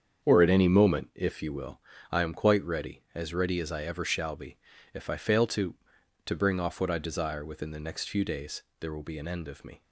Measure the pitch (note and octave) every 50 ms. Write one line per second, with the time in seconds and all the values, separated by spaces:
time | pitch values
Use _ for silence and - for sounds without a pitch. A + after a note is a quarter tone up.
0 | _ _ _ _ _ D3 C#3 F2+ F2 E2+ F#2 F#2+ F#2 F2 F2+ G2+ G#2 G2 D#2 C#2
1 | C2 - _ - F2+ F2 - - D#2+ D2+ C#2+ C#2 C2 B1+ - _ _ - - -
2 | - _ - F2 F2 E2+ E2 - - G#2+ G#2 G2+ D2 E2 E2 D#2 C#2+ D2 - -
3 | _ _ _ E2+ E2+ D#2+ E2 F2+ F#2 F2+ F2+ F2 E2 D2+ E2 D2+ D2+ E2 F2 F2
4 | E2+ - - - E2 D#2+ D2+ C#2+ C#2+ B1+ - _ _ _ - - - _ _ -
5 | - - D#2 D2 - - G#2+ A2 A#2+ A2+ - A2 F#2+ F2+ - _ _ _ _ _
6 | _ _ _ _ _ - F#2+ D2 G2+ G2 F#2+ F2+ F2 E2+ - - F#2+ E2+ E2+ E2
7 | D#2 E2 D#2 F2+ D#2+ D#2 D2+ D2+ D2+ D#2 D2+ - D#2 D#2 D#2 D2+ D2+ D#2+ D#2 -
8 | - - - G2+ G2 - D#2+ C#2+ D2 D2 - - _ _ _ _ E2 D#2+ D#2 D2+
9 | D2 D#2+ D#2 D2+ D2 E2+ F2+ F2 D#2+ D2 C#2 - - A1+ - - _ _